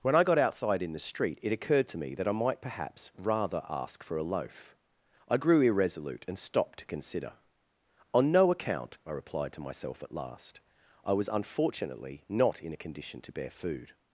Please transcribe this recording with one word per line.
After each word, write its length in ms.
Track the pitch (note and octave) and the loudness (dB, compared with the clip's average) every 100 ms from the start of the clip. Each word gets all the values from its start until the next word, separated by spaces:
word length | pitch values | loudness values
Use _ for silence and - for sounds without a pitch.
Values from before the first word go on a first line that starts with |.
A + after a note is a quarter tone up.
When 140 | C3 | 4
I 80 | D#3 | 4
got 160 | F3+ D#3 | 6 4
outside 420 | B2 - A2 F#2+ | 4 2 0 0
in 120 | F2 | 0
the 60 | D#2 | -4
street 380 | - - G#2+ C#2+ | -8 -2 -2 0
it 80 | G#2+ | -2
occurred 360 | A2 - C#3+ C3 | -2 2 2 2
to 80 | E2+ | -4
me 180 | C#2 | -6
that 120 | C2+ F#2+ | -2 0
I 40 | |
might 280 | G#2+ A#2+ - | 2 0 -2
perhaps 520 | C3 - D2 - - - | -8 -6 -8 -8 -14 -6
rather 420 | F#2+ A2 G2 E2 - | 0 0 0 -4 -4
ask 340 | C#2+ B1 - | -6 -6 -10
for 140 | - D#2+ | -6 -4
a 60 | |
loaf. 520 | D#2+ F#2 B1 - - _ _ _ _ _ _ | -2 -4 -6 -14 -20 _ _ _ _ _ _
I 80 | B2+ | 2
grew 240 | D3+ E3 | 6 8
irresolute, 640 | B2+ G2 F#2 D#2+ D2 B1+ - | 8 6 2 0 -6 -6 -6
and 120 | F2+ | -8
stopped 400 | - - - - | 0 0 0 -6
to 60 | |
consider. 480 | - D#2 - F2+ B1+ - _ _ _ _ _ _ _ | -8 -6 -4 -4 -6 -12 _ _ _ _ _ _ _
"On 200 | B2 C#3 | 4 6
no 200 | F3+ F#3+ | 6 6
account," 460 | F3 - D2+ A#1+ - | 2 -2 -4 -6 -14
I 60 | - | -8
replied 420 | D2 - D#2 D2 | -8 -4 -4 -4
to 80 | - | -6
myself 400 | C#2 C2+ C#2 - | -8 -6 -6 -8
at 100 | - | -10
last; 480 | D#2+ B1+ B1 - - _ _ _ _ | -8 -8 -10 -16 -16 _ _ _ _
I 80 | - | 0
was 160 | G2+ G#2 | 2 2
unfortunately 960 | G#2+ - - D#3 - D#2 A#1+ C2+ C#2+ - | 0 -2 -2 -2 -2 -6 -8 -12 -14 -6
not 360 | G#2+ B2 E2 | 2 4 2
in 100 | D#2+ | -10
a 80 | D#2 | -8
condition 400 | E2 D2 - B1 | -10 -10 -12 -12
to 120 | - | -10
bear 180 | C#2+ C2+ | -8 -8
food. 420 | - F2+ C#2 A#1+ _ _ | -6 -6 -6 -10 _ _